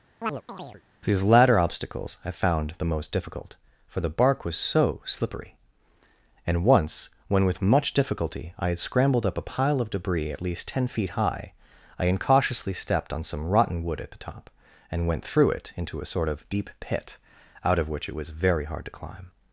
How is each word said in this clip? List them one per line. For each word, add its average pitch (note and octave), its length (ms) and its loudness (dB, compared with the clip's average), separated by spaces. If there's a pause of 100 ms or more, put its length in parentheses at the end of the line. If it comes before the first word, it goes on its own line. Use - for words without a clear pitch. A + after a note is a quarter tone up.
(1040)
These G2 180 2
latter A#2 360 8
obstacles - 680 -2
I F2+ 60 -4
found D#2+ 480 0
the E2 80 -2
most D#2+ 260 -2
difficult, - 440 -6 (340)
for - 100 -4
the E2 160 -2
bark C3 300 2
was E2+ 100 -2
so - 480 2
slippery; - 500 -4 (920)
and E2+ 180 0
once, F#2+ 460 4 (180)
when G2 160 4
with F#2 160 2
much A#2 320 2
difficulty - 680 -2
I F2+ 120 -2
had F2 100 -2
scrambled B2+ 460 2
up F2+ 100 -2
a - 140 -6
pile C#3 320 0
of G#2 80 -6
debris E2+ 420 -2
at C#2+ 80 -10
least F2 260 -4
ten B2+ 220 -2
feet G2+ 220 -2
high, - 420 -4 (460)
I F2 80 0
incautiously G#2 680 2
stepped - 400 -2
on D2+ 100 -4
some D#2 260 -4
rotten F2 360 2
wood D#2+ 160 -4
at - 120 -10
the - 120 -16
top, - 260 -12 (400)
and E2+ 160 0
went E2 200 -2
through D3 240 4
it - 260 -6
into E2+ 240 -6
a - 60 -6
sort E2 240 0
of D2 180 -6
deep G2+ 220 -4 (100)
pit, - 380 -6 (480)
out F2+ 120 4
of D2+ 120 -2
which D2 180 -6
it - 80 -10
was D#2 140 -6
very D#2+ 340 2
hard D2+ 220 -8
to - 40 -10
climb. - 420 -14 (200)